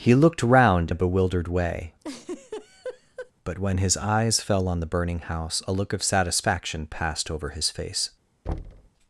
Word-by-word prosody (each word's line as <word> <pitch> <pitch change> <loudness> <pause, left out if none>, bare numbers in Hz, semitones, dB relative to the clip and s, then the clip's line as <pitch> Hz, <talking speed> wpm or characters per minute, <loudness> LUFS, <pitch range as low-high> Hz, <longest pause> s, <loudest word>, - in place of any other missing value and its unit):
He 120 -1 +6
looked 165 +4 +5
round 120 -9 +6
a 90 - -3
bewildered 90 0 0
way, 85 -1 -4 1.5
but - - -7
when 95 -1 -2
his 95 -1 +3
eyes 110 +2 +1
fell 95 -3 -1
on 90 -1 -3
the 80 -1 -8
burning 85 -1 -2
house, 80 0 -4
a 95 - -3
look 100 +2 -3
of 100 - -5
satisfaction 85 -4 0
passed - - -5
over - - -7
his 80 -1 -1
face. - - -4
90 Hz, 150 wpm, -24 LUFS, 85-100 Hz, 1.5 s, He